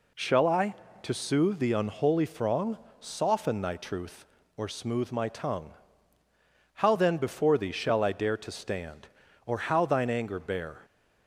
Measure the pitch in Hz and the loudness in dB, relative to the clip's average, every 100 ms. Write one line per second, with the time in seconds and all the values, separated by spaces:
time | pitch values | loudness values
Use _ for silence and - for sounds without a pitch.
0 | _ - - 131 165 175 202 - - - | _ -10 2 4 4 2 0 -6 -20 -14
1 | - 120 - 143 180 190 123 110 107 - | -6 -6 0 2 2 2 2 2 0 0
2 | 143 165 151 - 110 127 220 220 - - | 2 2 0 0 0 0 -2 -6 -12 -20
3 | - - 165 214 - 107 92 87 - 92 | -14 -2 0 2 0 -2 -2 -6 -6 -6
4 | 87 - - _ _ - 104 - 117 117 | -6 -14 -20 _ _ -8 -8 -6 -4 -2
5 | 120 117 113 - 151 98 76 - _ _ | -2 -2 -4 -4 -4 -4 -8 -20 _ _
6 | _ _ _ _ _ _ _ - 208 214 | _ _ _ _ _ _ _ 2 2 6
7 | 180 165 131 - 156 147 95 - - 113 | 4 2 -2 2 4 4 2 -4 0 2
8 | 104 98 107 110 - - - 98 82 76 | 2 0 -2 -2 -6 -12 -6 -6 -6 -14
9 | - _ _ _ - 117 - 160 170 135 | -20 _ _ _ -6 -4 2 2 4 2
10 | 123 120 113 95 85 92 82 76 - _ | 2 -2 -2 -6 -4 -4 -4 -12 -20 _
11 | _ _ | _ _